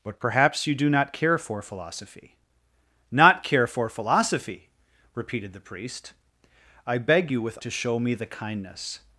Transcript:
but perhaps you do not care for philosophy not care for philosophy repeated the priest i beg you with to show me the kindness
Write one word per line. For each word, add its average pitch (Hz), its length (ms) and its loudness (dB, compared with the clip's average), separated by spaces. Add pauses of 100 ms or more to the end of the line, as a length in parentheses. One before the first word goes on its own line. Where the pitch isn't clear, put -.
but 107 160 -12
perhaps 131 480 2
you 151 80 0
do 143 140 2
not 143 240 0
care 165 240 0
for 104 240 -6
philosophy - 720 -14 (760)
not 165 320 8
care 123 240 2
for 117 220 -4
philosophy 123 800 -2 (460)
repeated 110 380 -8
the 95 60 -18
priest - 540 -14 (760)
i 123 100 0
beg 151 340 2
you 127 120 0
with 110 200 -6
to 120 100 -8
show 117 280 -2
me 120 160 0
the 107 120 -6
kindness 101 760 -10 (180)